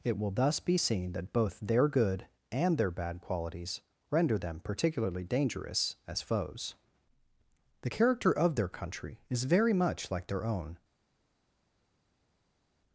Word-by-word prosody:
It 115 -4 0
will 105 -1 -1
thus 130 +9 +3
be 180 0 +2
seen 95 - +1
that 90 +1 -7
both 115 -4 +1
their 115 +5 +4
good 115 -10 +1 0.3
and 165 - +2
their 100 -8 +2
bad 85 +1 -6
qualities 85 0 -5 0.3
render 155 -8 +3
them 85 -2 -7
particularly 105 - -1
dangerous 125 +6 0
as - - -2
foes. - - -3 1.1
The - - -2
character 225 - +4
of 165 0 +4
their 105 -7 +1
country - - -9
is 125 0 0
very 215 - +5
much 180 - +1
like 90 -1 -4
their 95 +1 -3
own. 85 -7 -4
110 Hz, 140 wpm, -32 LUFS, 90-150 Hz, 1.1 s, very